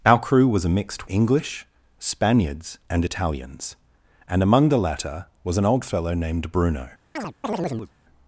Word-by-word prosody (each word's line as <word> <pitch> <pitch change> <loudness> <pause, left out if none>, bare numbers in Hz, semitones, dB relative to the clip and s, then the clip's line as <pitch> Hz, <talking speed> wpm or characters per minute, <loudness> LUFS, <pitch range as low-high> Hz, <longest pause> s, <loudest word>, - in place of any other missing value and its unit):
Our 120 +2 +9
crew 130 +2 +5
was 100 -7 +1
a - - +1
mixed 95 +4 -3
English, 115 +9 0 0.3
Spaniards 85 -9 0
and 85 0 0
Italians, 80 -8 -5 0.5
and 90 +1 +1
among 125 +10 +6
the 140 -4 +4
latter 80 - -4 0.2
was 90 +2 -3
an 100 - +2
old 130 +4 +3
fellow 85 0 -3
named 80 -1 -4
Bruno. 85 -8 -1
90 Hz, 140 wpm, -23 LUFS, 85-115 Hz, 0.5 s, Our